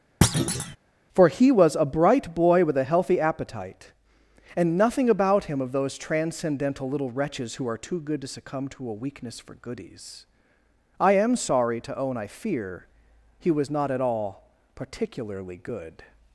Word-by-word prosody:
For 180 -3 +8
he 255 +8 +5
was 175 - +6
a 155 - +2
bright 170 - +3
boy 175 +1 +5
with 150 -3 -1
a 135 - +2
healthy 180 +5 +2
appetite, 130 -11 -5 0.6
and 175 -1 +1
nothing 235 +4 +3
about 200 -2 +4
him 145 -4 -4
of 130 0 -6
those 135 0 -2
transcendental 150 -3 -3
little 140 -2 -4
wretches 140 -2 -5
who 135 - -6
are 115 -1 -4
too 170 +11 -7
good 150 -1 -5
to 135 - -10
succumb 135 +1 -9
to 130 -2 -12
a - - -6
weakness 120 +1 -10
for - - -19
goodies. 120 +1 -15 0.7
I 190 +3 +6
am 215 +6 +4
sorry 120 - 0
to 115 - -10
own 130 -2 -3
I 105 -2 -7
fear 100 - -7 0.5
he 175 - +1
was 145 -3 -1
not 145 -2 -1
at 130 0 -2
all 110 -6 -3 0.3
particularly 95 -3 -9
good. 80 -2 -12
140 Hz, 160 wpm, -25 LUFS, 125-170 Hz, 0.7 s, For